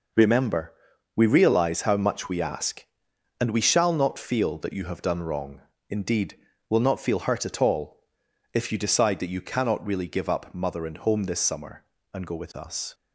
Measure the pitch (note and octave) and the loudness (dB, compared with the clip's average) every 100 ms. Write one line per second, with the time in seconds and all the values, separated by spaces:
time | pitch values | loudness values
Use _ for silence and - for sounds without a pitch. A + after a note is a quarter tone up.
0 | _ - G#2+ A#2+ B2+ E2+ D#2+ _ _ _ | _ 4 6 6 2 -2 -6 _ _ _
1 | _ - A2 D3 F3+ F#2 E2+ E2+ A2 G2+ | _ 2 6 6 6 4 2 0 0 2
2 | G2+ - - F2+ D#2 - - - - _ | 2 -2 -6 -4 -4 -4 -8 -8 -20 _
3 | _ _ _ _ A#2+ A2 - F3 F3 D#3+ | _ _ _ _ 0 2 2 4 2 2
4 | C#3 - - A#2+ F2+ D2+ - G2 E2+ F2 | 0 0 -4 0 0 -2 -6 -6 -8 -4
5 | F2+ F2 E2 D2+ C#2 C#2+ _ _ _ G2+ | -2 -2 -4 -4 -6 -14 _ _ _ -6
6 | F#2+ A2+ F#2+ - _ _ _ A2 B2+ A#2+ | 0 0 -2 -8 _ _ _ 2 2 2
7 | - G2 - A#2+ F#2 - B2 D#2+ D2 _ | 0 0 0 -2 -4 0 2 2 -4 _
8 | _ _ _ _ _ A#2 - A2 G2+ - | _ _ _ _ _ -4 -2 -4 0 2
9 | A2 F#2+ F2+ F2+ - - B2+ G#2+ G2 F#2+ | 2 0 -4 -6 -4 -2 0 -2 -2 -4
10 | F2+ F#2+ F2+ E2 - F2+ F2+ E2 D#2+ D#2 | -2 -4 -2 -2 -4 -6 -4 -4 -8 -2
11 | - G#2+ F#2 E2+ - D#2+ D2+ - _ _ | 0 0 -2 -2 -4 -4 -10 -18 _ _
12 | _ F#2+ F2+ E2 D#2+ - D2+ - - - | _ -12 -8 -8 -8 -12 -12 -10 -10 -14
13 | _ | _